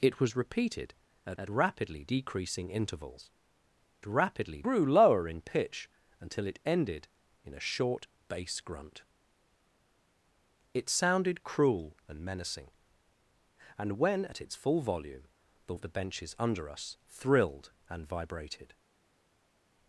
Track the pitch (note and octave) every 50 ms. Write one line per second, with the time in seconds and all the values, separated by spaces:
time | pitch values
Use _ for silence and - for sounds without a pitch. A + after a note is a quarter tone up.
0 | - C3 B2+ - C3+ A#2 G#2+ B2+ B2 - - A#3 B3 A3+ - - B1+ - - _
1 | _ _ _ _ _ - F#2 - G2 G2 G2+ B2 E3 G3 - - - - D#2+ D2
2 | C#2+ - B2 C3 C3 - - G2 F#2 - - - F2 F2+ F#2 A2 A2 G2 - D2+
3 | D2 C2 B1+ - - - _ _ _ _ _ _ _ _ _ _ _ _ _ _
4 | - G#2 G#2 C3+ F3+ - - - - - D#2 D2 - A#3 C4 A3 D#3 C3+ C#3+ F#3+
5 | A3+ F#3+ A#2+ F#2+ E2+ E2 E2 E2 - - - D#3+ - - - - - - _ _
6 | _ _ _ _ - - - - G2+ G2 - - _ D3+ E3+ F3+ D3+ G2 D#2+ D2+
7 | - _ _ _ _ _ _ _ _ C#2+ C#2 C#2 - - - - C3 B2 B2 -
8 | - _ _ _ _ _ F2 F2 F2+ - - - - - E2+ C#2+ C#2 D2+ - -
9 | - _ _ _ _ _ _ _ _ _ _ _ _ _ _ _ _ _ _ _
10 | _ _ _ _ _ _ _ _ _ _ _ _ _ _ _ B2+ - - - -
11 | F#3 F3+ F#3 F#3+ F#3 F#3 F3 - _ - - - D3 C3+ A2+ F2+ D#2+ D2+ - _
12 | _ - D#2 D2+ E2 F#2 F#2+ F#2 F2 - - - C2 - _ _ _ _ _ _
13 | _ _ _ _ _ _ _ _ _ _ _ _ - - - - G#2 G2+ G2+ G#2
14 | D3+ F#3+ G3+ F#3+ G3 - - - - - - - - C3 D#3 E3+ C3+ A2 F2+ E2
15 | D2 D2 C2+ C2 C#2 - _ _ _ _ _ _ _ - F2+ E2 - E2+ _ G2
16 | F#2+ F#2+ - - F2 D#2+ - - A#2 A#2 A2 F2+ D#2 C#2+ C#2+ - - - - _
17 | _ _ - - - C3 C#3 C3 G#2 D#2 C#2 C#2+ - - _ _ _ - F2 E2+
18 | D#2+ D2 F2+ E2+ E2 D#2 F2 E2 D2+ D2+ - - - - - _ _ _ _ _
19 | _ _ _ _ _ _ _ _ _ _ _ _ _ _ _ _ _